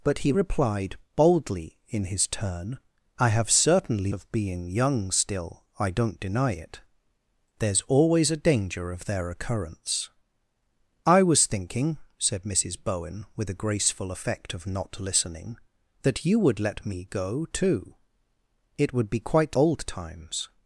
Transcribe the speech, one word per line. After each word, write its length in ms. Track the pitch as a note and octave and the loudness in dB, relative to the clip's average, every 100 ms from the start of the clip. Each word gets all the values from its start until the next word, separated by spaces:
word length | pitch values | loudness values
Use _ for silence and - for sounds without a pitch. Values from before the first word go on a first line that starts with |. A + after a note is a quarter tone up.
But 160 | D3 C#3 | 0 2
he 120 | C#3+ | 2
replied, 640 | D#3+ F#3+ - B2 G#2 G2 - _ | 2 2 2 2 0 -4 -8 _
boldly, 640 | - D#3+ F3 - F#2 D#2+ _ _ | 4 6 6 0 -6 -6 _ _
in 180 | A2 | -4
his 200 | F#2 G2 | -2 -2
turn: 540 | - - G2 F2 F#2 C3+ _ _ _ - | -2 -2 -4 -4 -8 -10 _ _ _ 0
"I 100 | A#2+ | 2
have 220 | A2+ A2 | 4 4
certainly 640 | - D3+ F#3 - G#2+ F#2+ | 4 6 4 2 -2 0
of 160 | G2+ - | -4 -4
being 380 | A#2 G2+ F2+ F2 | -4 -2 -4 -4
young 420 | G2 C3+ C3 F#2 | 0 2 0 0
still; 540 | - - G2 E2 - _ - | -2 -2 -4 -6 -14 _ -2
I 120 | G2+ | -2
don't 280 | F2 A#2 - | 0 -2 -2
deny 340 | G2 G#2+ C3 | -4 0 0
it. 280 | E2+ - - _ _ _ _ _ _ _ _ | -2 -10 -20 _ _ _ _ _ _ _ _
There's 240 | G#2+ G2 | 0 0
always 500 | - C3+ E3 E3 D3+ | 2 4 6 4 2
a 100 | D#3 | 2
danger 480 | F3 B2+ F#2+ F#2+ F2 | 2 2 0 -6 -6
of 140 | F2+ | -8
their 260 | - G2 F2 | -4 -4 -4
occurrence." 760 | F2 - A2+ D#2+ - - - - _ _ _ _ _ _ _ _ _ - | -6 -4 -2 -4 -10 -6 -6 -6 _ _ _ _ _ _ _ _ _ 4
"I 160 | F#3 | 6
was 220 | F#3 C#3+ - | 6 4 2
thinking," 520 | G#2 F2+ A#2+ D3+ D#3 - _ | -2 -4 -2 -2 -4 -12 _
said 280 | - G2 G#2 | -4 -4 -2
Missus 320 | F#2+ - F2 | -2 -2 -6
Bowen, 480 | - F2+ E2 F#2+ G#2 - | -4 -4 -6 -12 -12 -6
with 140 | G2 | -6
a 140 | F#2 | -4
graceful 480 | G#2+ G#2 - - F#2+ | -2 0 -2 -2 -8
effect 420 | F2+ - G#2+ - | -6 -4 -6 -8
of 120 | F#2 F#2+ | -10 -6
not 320 | F#2+ F2 - | -6 -6 -8
listening, 600 | F#2+ - F2+ D#2+ F#2+ A#2+ _ _ _ _ | -2 0 -2 -8 -12 -14 _ _ _ _
"that 200 | C3+ - | -2 0
you 160 | D#3 A3+ | 2 4
would 200 | E3+ G2+ | 4 2
let 260 | G#2 G2 G#2+ | -2 -4 -8
me 180 | F2+ F#2+ | -8 -6
go 360 | G#2 F#2 B2 E3 | -6 -4 -4 -6
too. 440 | - F#3+ A2+ - _ _ _ _ _ _ _ _ - | -2 0 0 -4 _ _ _ _ _ _ _ _ -2
It 160 | C#3+ | -2
would 160 | B2 A2 | 0 -2
be 100 | A#2 | -4
quite 380 | - D#3+ D#3 - | 2 2 2 2
old 300 | D#3+ C#3+ - | 2 2 -6
times." 640 | - E2 E2 E2+ - - _ | -10 -12 -14 -10 -10 -10 _